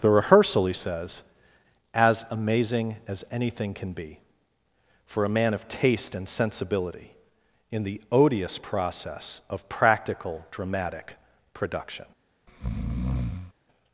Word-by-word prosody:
The 110 - +6
rehearsal, 190 - +8
he 90 - 0
says" 90 -2 -6 0.7
as 115 0 +5
amazing 115 0 0
as 100 -2 -7
anything 120 -4 -3
can 95 -1 -8
be, 80 -3 -12 0.9
for 105 -1 -1
a - - -1
man 110 +1 +3
of 110 +3 -6
taste 115 -1 +1
and 95 +1 -7
sensibility, 100 -5 -2 0.6
in 110 -1 -3
the 100 +1 -6
odious 120 - +4
process - - -5
of - - -8
practical - - +2
dramatic 95 -3 -6 0.4
production. - - -6
105 Hz, 110 wpm, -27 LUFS, 95-115 Hz, 0.9 s, rehearsal